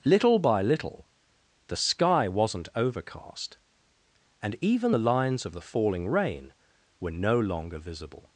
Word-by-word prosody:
Little 230 +3 +6
by 110 - +3
little 155 +8 -1 0.6
the - - -6
sky 170 - +3
wasn't 95 -2 -1
overcast, 120 +2 -5 0.8
and 105 +1 -5
even 235 +6 +2
the - - +3
lines 130 +2 +1
of - - -8
the 85 - -11
falling 95 -1 -2
rain 65 -1 -2 0.5
were 90 -2 -6
no 105 +8 +1
longer 85 -6 -4
visible. 80 -1 -14
110 Hz, 135 wpm, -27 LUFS, 85-130 Hz, 0.8 s, Little